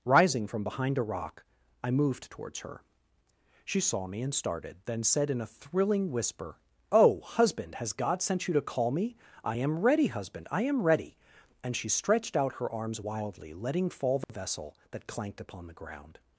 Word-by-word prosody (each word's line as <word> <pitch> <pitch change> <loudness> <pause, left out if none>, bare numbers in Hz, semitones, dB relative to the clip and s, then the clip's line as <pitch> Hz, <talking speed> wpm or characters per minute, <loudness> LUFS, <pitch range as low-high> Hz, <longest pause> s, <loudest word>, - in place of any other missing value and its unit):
Rising 135 - +7
from 110 0 -4
behind 130 +6 -2
a 125 - +2
rock 110 -5 -7 0.4
I 125 - -1
moved 135 0 +1
towards - - -9
her. - - -12 0.8
She 195 - 0
saw 175 - +1
me 105 +6 -6
and 140 +2 -3
started, 85 - -2
then 115 -1 -4
said 145 +5 +4
in 135 -3 0
a 115 - -4
thrilling 190 - 0
whisper: 120 -6 -3 0.3
"Oh! - - +8
husband, 230 -2 +1
has 115 -4 -3
God 175 - -1
sent 185 -2 0
you 175 - 0
to 145 - +4
call 120 -2 -1
me? 200 - -2 0.3
I 115 - -2
am 145 +6 0
ready, 280 - +5
husband, - - -8
I - - 0
am 270 -4 +1
ready!" 160 -2 +3 0.4
and 125 -1 -4
she 110 -1 -3
stretched 215 - +3
out 135 -2 -1
her - - -2
arms 110 -1 -5
wildly, 105 -7 -7
letting 165 - -1
fall 135 -5 0
the 135 - -11
vessel, 90 -6 -5
that - - -11
clanked 100 -1 -8
upon 85 -2 -13
the 85 - -19
ground. 75 +1 -14
125 Hz, 190 wpm, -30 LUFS, 105-175 Hz, 0.8 s, Oh